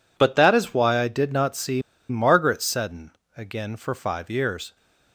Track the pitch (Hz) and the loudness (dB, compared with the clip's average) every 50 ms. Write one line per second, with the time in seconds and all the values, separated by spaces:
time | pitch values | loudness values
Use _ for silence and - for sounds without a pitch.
0 | _ _ _ _ 135 131 - - 151 180 220 233 196 - - 127 117 117 120 120 | _ _ _ _ 2 2 6 4 6 6 6 2 -2 -2 0 2 2 2 2 2
1 | 120 117 113 135 143 143 135 135 139 135 - - - - 131 127 - _ _ _ | 0 -2 -2 -2 -2 -2 0 -2 -2 -2 -4 -8 -6 -4 -4 -4 -6 _ _ _
2 | _ - 123 113 117 131 170 180 160 143 110 - - - - 127 110 95 87 85 | _ -8 -4 2 4 6 6 6 4 0 -2 -2 -4 -4 -4 -4 -4 -6 -8 -12
3 | 80 80 _ _ _ _ _ - 110 98 - 110 107 104 113 - - - 127 - | -16 -18 _ _ _ _ _ -18 -16 -10 -10 -8 -8 -8 -10 -8 -6 -8 -8 -4
4 | - 101 87 85 82 85 110 127 135 117 92 82 - - _ _ _ _ _ _ | -4 -4 -4 -4 -6 -6 -4 -2 -2 -2 -4 -6 -10 -14 _ _ _ _ _ _
5 | _ _ | _ _